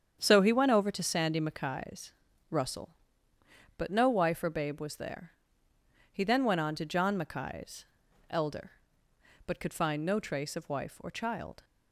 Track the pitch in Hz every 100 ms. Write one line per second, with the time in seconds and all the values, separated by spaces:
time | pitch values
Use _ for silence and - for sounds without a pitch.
0 | _ _ - 208 196 233 269 214 202 -
1 | 175 175 160 160 156 - 143 135 - -
2 | - _ _ _ _ 156 127 - - _
3 | _ _ _ _ _ - - - 165 202
4 | 262 220 165 170 170 156 147 147 151 -
5 | - - 170 _ _ _ _ _ _ _
6 | _ - 196 262 254 175 156 156 156 175
7 | 190 202 - 131 135 82 - - - _
8 | _ _ _ 165 151 - - - _ _
9 | _ _ _ - - 175 170 - 160 151
10 | 160 208 - 143 147 170 - 139 147 -
11 | - - 226 196 - - _ _ _